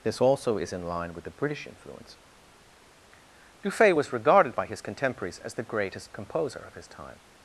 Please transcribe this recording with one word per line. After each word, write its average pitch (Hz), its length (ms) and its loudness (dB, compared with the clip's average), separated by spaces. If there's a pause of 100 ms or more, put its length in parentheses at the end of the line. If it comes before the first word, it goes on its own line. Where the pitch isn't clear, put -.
This 110 160 -2
also 127 380 4
is 87 160 -4
in 92 80 -6
line 85 320 -4
with 85 140 -12
the 90 60 -10
British 143 360 -6
influence. - 500 -18 (1500)
Dufay 202 320 6
was 147 200 2
regarded 139 420 4
by 95 120 -2
his 104 160 -10
contemporaries 107 560 -4
as - 160 -10
the - 80 -4
greatest 101 500 -4
composer 135 460 -4
of - 160 -16
his 87 120 -16
time. 65 300 -16 (280)